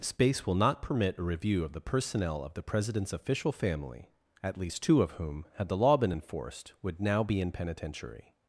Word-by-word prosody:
Space 130 -1 +3
will 95 - +2
not 105 +9 +4
permit 100 - 0
a - - -3
review 85 +2 0
of 80 -1 -7
the 80 - -8
personnel 105 - -1
of 75 +5 -12
the - - -7
president's 105 -2 -1
official 135 +4 0
family, 75 - -4 0.3
at 95 -1 -4
least 90 -3 -5
two 160 -3 +7
of - - -3
whom, 75 -3 -8
had 100 -3 -3
the 95 - 0
law 135 +7 +8
been 120 -9 +2
enforced, 80 -4 -7
would 90 0 -6
now 105 +1 +3
be 105 -3 +1
in 90 -1 -2
penitentiary. 80 -7 -8
95 Hz, 205 wpm, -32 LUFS, 85-115 Hz, 0.3 s, law